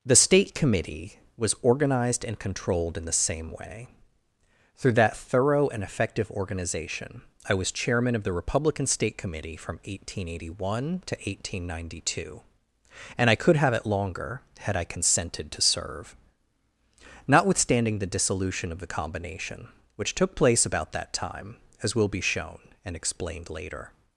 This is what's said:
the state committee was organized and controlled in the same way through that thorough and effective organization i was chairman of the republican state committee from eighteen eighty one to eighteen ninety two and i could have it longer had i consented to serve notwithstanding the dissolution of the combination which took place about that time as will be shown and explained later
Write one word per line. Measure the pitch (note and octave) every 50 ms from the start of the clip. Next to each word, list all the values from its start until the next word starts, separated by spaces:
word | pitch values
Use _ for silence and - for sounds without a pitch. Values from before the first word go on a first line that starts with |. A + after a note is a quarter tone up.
| _
the | B2 C3
state | - - - F#3+ F#3 G3+ - -
committee | - E3 C3 G#2 E2+ D2+ - D2+ D#2+ E2+ G2+ - _ _ _ _
was | - A2+ G2+ - -
organized | - A#2+ B2 C#3+ D3+ C#3 C3+ B2 A#2+ B2 A#2+ - -
and | - G#2 -
controlled | - G2+ F#2 - - - F#2+ E2+ E2+ E2+ E2
in | E2+ E2
the | E2
same | - - - - F2 D#2+ D#2+ D#2+
way | - - - - - A2 A#2+ - - _ _ _ _ _ _ _ _ _ _ _ _ _ _ _ _
through | - - C3+
that | A2 A#2+ A2 G#2 -
thorough | - - - - B2+ C3 D3 C#3+ C#3+ D3
and | C3+ - G#2+
effective | F#2+ - - - A#2 - - - G#2 -
organization | - G2+ F#2+ - G2+ F#2 F2+ F2 - E2+ D#2+ D#2 - - - - - B2 - - _ _ - -
i | G2+
was | F#2+ F2+ -
chairman | - - - C3+ A#2+ A#2+ B2 B2 A#2+
of | A2
the | G2+ G#2
republican | F2+ F2 - - - C#3 D3+ D#3 - - C#3
state | A#2+ - - A#2+ G#2+ -
committee | - - G2 D#2+ D#2 D2+ E2 D#2+
from | D#2 - - F2 -
eighteen | _ - G2 - - - - G#2+ F#2 E2
eighty | E2 E2 E2+ E2 E2+ G#2 F#2 F#2+ G#2+ A#2
one | C3 D#3 F3+ F3+ -
to | - - - - -
eighteen | G2 - - - - F#2+ F2
ninety | F2 E2 E2 E2 E2 E2 E2+ - -
two | - - E2 D#2+ - A2 - _ _ _ _ _ _ _ _ _ - - - - -
and | - B2 A#2+
i | A2
could | - - - E3+
have | D3 D#3 C3+
it | A#2 A2 -
longer | A2+ G#2 G2 G2+ G2 E2+ - C#2+ C2+ - - _ _ _ -
had | - - G2
i | F2+ E2+
consented | - - F2+ E2 - - - F2 F2+ - - D#2+ D2+
to | - -
serve | - - - - E2 - - D2+ - - - - _ _ _ _ _ _ _ _ _ _ _ _ _ _ _ _ - - - - -
notwithstanding | - C3+ D#3+ G3 G3 F3+ - - - C3+ A#2+ A#2 A2 G#2+
the | G2+ G2 F2 -
dissolution | F#2 - - G2+ F#2 F#2+ F#2 F#2 - - F2+
of | E2
the | F#2 F2+ - -
combination | - D#2 D#2+ F2 E2 E2+ E2 E2 D#2+ - - - - A#2+ - - _ _ _ _
which | - G#2 - -
took | - F#3 F#3 -
place | - E3 B2+ A#2 - -
about | A2 F#2+ E2+ D#2 -
that | - E2+ D#2+ -
time | - - G2 F2+ D#2+ D2+ - G2+ A#2+ - _ _ - _
as | - G#2+ -
will | A#2 G#2 G2
be | G#2 F#2
shown | - - - - D#2 D#2+ E2+ - - - - _ _
and | G2 F2
explained | E2 - - - _ F#2+ E2+ D#2+ E2 E2+ -
later | D#2+ D#2+ E2+ E2 - B1+ - - _ _ _ _ _